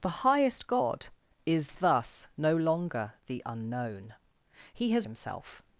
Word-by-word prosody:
The 185 +3 -3
highest 270 -1 +5
God 250 +1 0 0.4
is 160 -3 +3
thus 150 -6 +2
no 155 +2 +3
longer 160 -9 0
the 125 -1 -6
Unknown. 115 -2 -6 0.6
He 235 -1 0
has 235 -1 +2
himself. 115 - -6
155 Hz, 125 wpm, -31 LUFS, 115-185 Hz, 0.6 s, highest